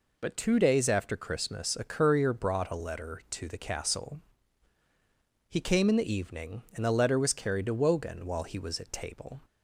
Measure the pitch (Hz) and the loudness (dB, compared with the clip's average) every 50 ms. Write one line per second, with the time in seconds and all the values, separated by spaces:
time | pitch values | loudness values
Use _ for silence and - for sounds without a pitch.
0 | _ _ _ _ - 127 - - - 220 233 233 196 139 131 135 127 127 107 101 | _ _ _ _ -8 -8 -8 -4 0 2 4 6 6 6 6 4 4 4 2 2
1 | - - 107 - - - 85 - - - 107 98 87 - - - - _ - - | 2 -2 -8 -8 -4 -6 -4 -4 -4 -6 -6 -6 -4 -4 -4 -4 -6 _ 0 2
2 | 160 151 147 147 139 135 120 120 - 95 95 95 92 - 87 85 82 85 80 80 | 4 4 6 4 4 2 0 0 0 0 0 0 -2 -2 -4 -6 -4 -6 -6 -6
3 | 80 80 82 85 _ _ - - 90 82 - - - - 90 73 - - - - | -8 -10 -12 -12 _ _ -10 -8 -8 -8 -8 -10 -6 -6 -6 -4 -2 -2 -4 -4
4 | - - 147 156 _ _ _ _ _ _ _ _ _ _ _ _ _ _ _ _ | -4 -10 -14 -14 _ _ _ _ _ _ _ _ _ _ _ _ _ _ _ _
5 | _ _ _ _ _ _ _ _ _ _ - 170 - - 185 185 196 208 220 226 | _ _ _ _ _ _ _ _ _ _ -4 -4 2 4 4 6 6 6 4 4
6 | - - 107 95 87 - 87 80 80 82 98 120 - - - - 110 117 113 117 | 2 0 -2 -2 -2 -4 -8 -10 -8 -8 -10 -12 -14 -12 -8 -2 0 2 4 4
7 | 120 127 135 135 139 139 - - - 107 98 98 98 120 113 113 139 156 170 156 | 4 4 4 2 2 0 -2 -2 -2 -2 0 0 0 -2 0 2 2 2 2 2
8 | - - 85 87 87 90 90 82 80 - - 95 87 87 85 - - - - - | -2 -8 -10 -8 -6 -4 -2 -4 -4 -4 -8 -8 -6 -6 -6 -6 -8 -10 -10 -10
9 | - 87 - - - - - 143 - _ _ _ | -10 -10 -10 -12 -14 -14 -14 -16 -18 _ _ _